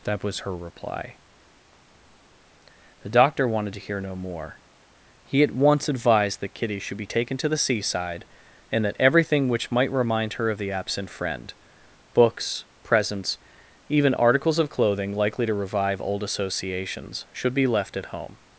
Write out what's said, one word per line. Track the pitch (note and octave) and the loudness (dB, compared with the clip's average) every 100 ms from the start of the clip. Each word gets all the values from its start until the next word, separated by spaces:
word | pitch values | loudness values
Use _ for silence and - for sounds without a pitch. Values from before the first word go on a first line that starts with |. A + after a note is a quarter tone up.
That | - G#2 | -4 -4
was | G#2 G2 | -4 -4
her | G2+ | -6
reply. | F2+ E2+ - - - - - _ _ _ _ _ _ _ _ _ _ _ _ _ _ - - - _ | -8 -10 -10 -8 -8 -10 -16 _ _ _ _ _ _ _ _ _ _ _ _ _ _ -20 -20 -20 _
The | G2+ | 2
doctor | A#2 C#3+ - B2+ | 6 6 6 2
wanted | A2 G#2 | 2 -2
to | G2+ | -6
hear | - G2+ | -6 -6
no | G2 | -4
more; | F#2 F#2 E2+ D2+ - _ _ _ _ _ _ - | -6 -6 -8 -10 -14 _ _ _ _ _ _ -2
he | C3+ | 2
at | D3 | 2
once | B2+ C#3+ D3 - | 4 4 4 0
advised | C3 A#2+ A2 G2+ - | 0 4 4 4 -2
that | G2+ | -8
Kitty | - A2 G2+ | -6 -4 -4
should | - G2+ | -6 -8
be | |
taken | G#2 A#2 B2 C3+ | -2 -2 -2 -2
to | D3+ | -2
the | D3+ | 0
seaside, | - A#2 G2+ F2+ F2+ F2 - - - - _ | 0 0 -2 -4 -4 -8 -12 -20 -20 -20 _
and | A2+ | 0
that | G#2 - | 0 4
everything | C3 E3 D#3+ D3 C3 | 4 4 4 0 2
which | A#2 - | 0 0
might | A#2+ C3 | 0 0
remind | C3+ A#2 A2 A2 | 0 0 0 -2
her | - A2+ | -2 -4
of | G#2 | -2
the | G2 | -4
absent | F#2+ F#2 - G2 | -4 -6 -6 -8
friend | - F2 C2 A#1 - - - - - _ | -6 -6 -6 -10 -18 -20 -20 -20 -20 _
books, | - A#2 - - - - _ | 4 4 4 -8 -8 -12 _
presents, | - A2+ G#2 G2+ F#2+ - - - - - _ | 0 2 2 -4 -6 -10 -14 -20 -20 -20 _
even | D3 C#3+ | 2 2
articles | - A#2+ C#3 D#3+ D#3 | 4 4 4 2 0
of | D3+ | 0
clothing | - A2 G2+ G2 | 2 2 2 -2
likely | G2+ G#2 - A2+ | 0 0 0 -2
to | |
revive | G#2 G2 G2+ G2 F#2+ | -2 -2 -2 -2 -2
old | F2+ G2+ | -4 -4
associations | G2 - F#2+ - F#2+ F#2 F#2+ - - - - | -4 -4 -4 -4 -4 -6 -6 -10 -10 -12 -12
should | - B2+ | -4 -2
be | C3+ C3 | 0 2
left | A2 F#2+ G2 | 2 -2 -8
at | - | -8
home. | F2 - - _ | -10 -12 -14 _